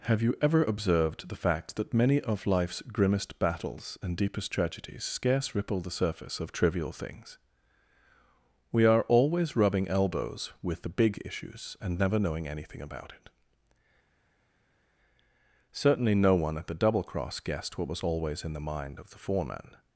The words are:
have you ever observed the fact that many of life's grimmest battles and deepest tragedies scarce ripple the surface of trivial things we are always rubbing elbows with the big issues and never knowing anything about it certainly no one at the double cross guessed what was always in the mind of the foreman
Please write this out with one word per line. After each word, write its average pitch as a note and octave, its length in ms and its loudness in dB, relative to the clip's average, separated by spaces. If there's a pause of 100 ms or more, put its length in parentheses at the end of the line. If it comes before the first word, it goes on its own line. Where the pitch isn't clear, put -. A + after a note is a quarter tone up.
have A2+ 180 2
you A#2 180 2
ever D#3+ 220 4
observed F2 640 2
the - 60 -8
fact E2 400 -2
that - 180 -4
many B2+ 280 4
of G#2+ 260 -2
life's F2+ 340 0
grimmest G2+ 560 0
battles E2+ 640 -4
and F2 160 -4
deepest G2 340 -2
tragedies - 520 -4
scarce - 500 -2
ripple G2+ 260 -2
the F2+ 120 -6
surface - 480 -4
of D#2+ 120 -6
trivial E2 400 0
things - 460 -12 (1300)
we A2+ 120 4
are A2+ 200 6
always D3+ 520 4
rubbing G2 320 4
elbows E2 680 0 (100)
with F2 180 -2
the F2 80 -6
big G#2+ 340 2
issues - 560 -12
and F2+ 200 -2
never G2 180 2
knowing E2 300 0
anything D2+ 340 -8
about C#2+ 320 -12
it - 160 -20 (2500)
certainly B2 440 2
no G2 200 6
one D#2 220 0
at D#2+ 100 -8
the E2+ 80 -6
double G#2+ 300 2
cross - 360 -6
guessed - 380 -6
what E2+ 80 -2
was D2+ 160 -6
always D#2+ 400 -2
in D#2+ 100 -6
the D2+ 140 -8
mind C#2+ 320 -8
of - 140 -18
the - 80 -20
foreman C#2 580 -4 (200)